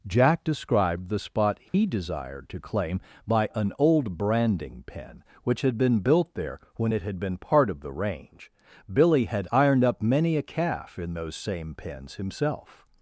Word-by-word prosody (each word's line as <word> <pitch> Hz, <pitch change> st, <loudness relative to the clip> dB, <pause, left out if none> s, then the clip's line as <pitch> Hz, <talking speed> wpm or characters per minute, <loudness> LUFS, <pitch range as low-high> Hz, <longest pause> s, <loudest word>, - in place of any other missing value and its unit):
Jack 130 Hz, -, +4 dB
described 90 Hz, -, 0 dB
the 105 Hz, -, -1 dB
spot 105 Hz, 0 st, 0 dB
he 200 Hz, +4 st, +1 dB
desired 70 Hz, -, -6 dB
to -, -, -9 dB
claim 95 Hz, -, -3 dB, 0.3 s
by 110 Hz, -1 st, +2 dB
an 105 Hz, -3 st, -1 dB
old 145 Hz, -, +3 dB
branding 105 Hz, -5 st, 0 dB
pen -, -, -14 dB, 0.2 s
which 125 Hz, 0 st, 0 dB
had 130 Hz, -5 st, +1 dB
been 125 Hz, -3 st, +3 dB
built 155 Hz, -, +3 dB
there -, -, -7 dB, 0.2 s
when 115 Hz, -1 st, 0 dB
it 110 Hz, -, -1 dB
had 100 Hz, -3 st, -6 dB
been 95 Hz, -3 st, -4 dB
part 145 Hz, +2 st, +4 dB
of 75 Hz, -6 st, -8 dB
the 70 Hz, -, -9 dB
range. 95 Hz, +4 st, -7 dB, 0.4 s
Billy 150 Hz, -, +5 dB
had 100 Hz, -5 st, -4 dB
ironed 135 Hz, 0 st, +5 dB
up 120 Hz, -2 st, +1 dB
many 150 Hz, +8 st, +3 dB
a 145 Hz, -, +1 dB
calf 165 Hz, -, -4 dB
in 85 Hz, -1 st, -6 dB
those 80 Hz, -1 st, -7 dB
same 85 Hz, -6 st, -6 dB
pens 65 Hz, 0 st, -12 dB
himself. 125 Hz, +10 st, -5 dB
110 Hz, 175 wpm, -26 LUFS, 90-135 Hz, 0.4 s, Billy